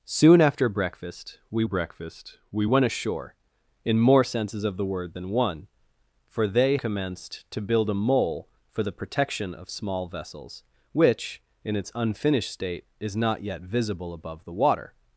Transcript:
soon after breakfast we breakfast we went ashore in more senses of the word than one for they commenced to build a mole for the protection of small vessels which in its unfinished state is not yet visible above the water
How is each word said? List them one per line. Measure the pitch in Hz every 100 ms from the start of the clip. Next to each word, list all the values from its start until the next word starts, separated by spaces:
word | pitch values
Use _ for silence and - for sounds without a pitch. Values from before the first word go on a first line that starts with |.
soon | - - 156 175
after | 151 - 123
breakfast | 101 90 - 87 - - - _
we | 110
breakfast | 113 92 82 - 82 - - - _
we | 104
went | 107 131
ashore | 123 - 110 85 65 _ _ _ _ _
in | 117 113
more | 120 135
senses | 123 117 107 107
of | 104 92
the |
word | 98 92 90
than | 90 92
one | 113 113 80 - _ _ _ _ _ _
for | - 107
they | 104 135 139
commenced | 113 101 92 92 - - _
to | -
build | 104 113 107
a |
mole | 101 110 131 92 76 - _ _
for | -
the | 101
protection | - 101 - 139 - 98
of | 82 90
small | - 101 95 90
vessels | 85 - 76 64 - _ _ _
which | 147 156 113 - - _ _
in | 107 104
its | 98
unfinished | 120 113 101 151 135 -
state | - 92 87 _ _
is | 107
not | 101 113 110
yet | 101 85
visible | 90 117 107 87 87
above | 85 82 82
the | -
water | 90 143 90 - _ _